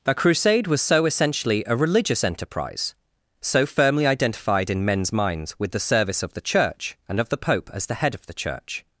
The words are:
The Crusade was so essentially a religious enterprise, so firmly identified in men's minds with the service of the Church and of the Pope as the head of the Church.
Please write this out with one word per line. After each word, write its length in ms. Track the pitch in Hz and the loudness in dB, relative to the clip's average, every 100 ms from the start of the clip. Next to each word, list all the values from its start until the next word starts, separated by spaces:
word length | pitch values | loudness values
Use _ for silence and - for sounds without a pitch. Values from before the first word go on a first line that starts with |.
The 120 | - | 0
Crusade 500 | 135 175 165 214 220 | 2 2 4 4 2
was 160 | 190 143 | 2 -2
so 240 | - 156 | 2 2
essentially 580 | 160 135 151 147 120 107 - | 2 0 0 0 0 0 0
a 80 | |
religious 480 | 117 160 202 - 117 | 0 2 2 2 0
enterprise, 720 | 98 85 - - 67 50 - _ _ _ _ _ | 0 -2 -6 -6 -6 -6 -8 _ _ _ _ _
so 280 | - 135 139 | 0 2 2
firmly 400 | - 139 147 143 | 4 4 4 2
identified 640 | 135 123 107 - 98 95 | 2 0 -2 0 0 0
in 120 | 95 | 0
men's 300 | 101 98 90 | 0 0 0
minds 400 | 110 101 82 78 - | 0 -2 -4 -8 -8
with 140 | 101 | -6
the 60 | 104 | -4
service 440 | - 113 98 - | 0 0 0 -2
of 100 | 90 | -6
the 80 | - | -8
Church 560 | - 196 110 - - - - | 0 0 0 -2 -12 -12 -4
and 120 | 98 | -4
of 100 | 117 | -2
the 80 | - | -4
Pope 320 | - 104 - | 0 -2 -2
as 140 | 95 | -10
the 80 | - | -6
head 220 | 113 151 | -2 -2
of 100 | - | -4
the 80 | - | -12
Church. 500 | 85 82 65 - - _ _ | -8 -6 -8 -10 -14 _ _